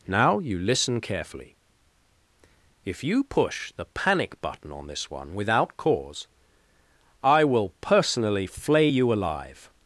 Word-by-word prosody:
Now, 105 - +4
you 95 -4 -5
listen 120 +4 +1
carefully: - - -9 1.3
If - - -8
you 225 - +1
push 280 - -2
the - - -11
panic - - -1
button 75 - -9
on 70 0 -13
this 75 - -7
one 70 +5 -12
without 105 +3 0
cause, - - -2 1.0
I 155 +1 +7
will 120 -9 +2
personally 115 - +2
flay 150 +10 +2
you 130 -4 +3
alive. 105 -5 -5
115 Hz, 130 wpm, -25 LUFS, 95-145 Hz, 1.3 s, I